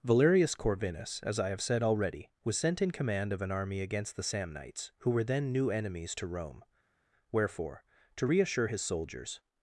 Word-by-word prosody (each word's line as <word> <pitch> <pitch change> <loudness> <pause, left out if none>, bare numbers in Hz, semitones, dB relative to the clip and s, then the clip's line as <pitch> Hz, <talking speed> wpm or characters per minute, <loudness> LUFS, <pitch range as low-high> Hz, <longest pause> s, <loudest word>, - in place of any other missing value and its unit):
Valerius 150 +8 +7
Corvinus, 95 -6 -2
as 105 - -2
I 105 -4 +1
have 100 +1 -4
said 120 -2 +2
already, 105 -5 +1
was 115 -2 +1
sent 170 +4 +1
in 195 - +4
command 100 - -1
of 100 0 -2
an 95 - -3
army 95 0 -2
against 105 +2 -4
the 95 - -6
Samnites, 85 - -4
who 125 - +2
were 120 -1 +3
then 135 +3 0
new 130 +1 +2
enemies 95 -6 -3
to 95 - -5
Rome. 85 -7 -8 0.7
Wherefore, - - -1 0.3
to 125 - +1
reassure 155 - +4
his 105 -3 -3
soldiers 80 0 -4
105 Hz, 180 wpm, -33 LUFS, 95-125 Hz, 0.7 s, Valerius